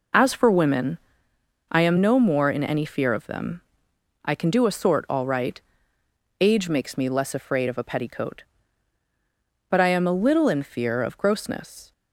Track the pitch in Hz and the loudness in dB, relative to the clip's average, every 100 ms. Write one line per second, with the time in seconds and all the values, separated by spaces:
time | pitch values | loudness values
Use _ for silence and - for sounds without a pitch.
0 | _ 202 262 - 240 180 151 135 127 170 | _ 2 2 4 4 4 2 0 -2 -6
1 | _ _ _ _ _ _ _ 165 170 175 | _ _ _ _ _ _ _ 0 2 2
2 | 202 262 226 147 143 139 143 151 151 - | 4 4 2 2 0 -2 -2 -4 -4 -2
3 | 131 110 - - - 175 _ _ _ _ | -2 -2 -6 -8 -8 -10 _ _ _ _
4 | _ _ - 151 170 233 233 - 202 151 | _ _ -8 -4 0 2 0 0 0 0
5 | - 135 131 131 123 - _ _ _ _ | -2 -4 -2 -4 -4 -8 _ _ _ _
6 | _ _ _ _ 196 220 175 147 - - | _ _ _ _ 2 2 0 -2 -2 -4
7 | 131 131 135 135 - 135 127 120 - 127 | -2 -2 -4 -8 -4 -2 -2 -4 -6 -6
8 | 120 - 113 - _ _ _ _ _ _ | -6 -8 -10 -10 _ _ _ _ _ _
9 | _ _ _ _ _ _ _ 185 180 180 | _ _ _ _ _ _ _ 2 2 2
10 | 180 180 233 320 294 147 139 - 117 120 | 0 0 2 2 2 0 -4 -4 -2 -2
11 | 123 - 202 208 - - - - - _ | -4 -2 -2 -2 -6 -10 -12 -20 -20 _
12 | _ | _